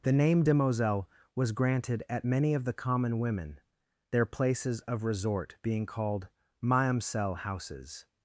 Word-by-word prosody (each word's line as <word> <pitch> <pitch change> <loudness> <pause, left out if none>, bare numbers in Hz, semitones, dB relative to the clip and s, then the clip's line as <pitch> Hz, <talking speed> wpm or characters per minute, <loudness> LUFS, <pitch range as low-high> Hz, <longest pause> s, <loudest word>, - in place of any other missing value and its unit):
The 130 - +3
name 155 +5 +6
demoiselle 120 - +3 0.3
was 125 -3 +1
granted 125 -1 0
at 120 +1 -4
many 135 +5 +2
of 140 -4 0
the 125 - -1
common 125 -2 0
women, 90 -11 -3 0.5
their 120 -2 +3
places 130 -1 -1
of 115 -2 -4
resort 105 -3 -2
being 110 -1 -1
called 105 -4 -4 0.3
"Ma'amselle 120 -6 +1
houses." 75 -8 -8
120 Hz, 140 wpm, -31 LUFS, 105-130 Hz, 0.5 s, name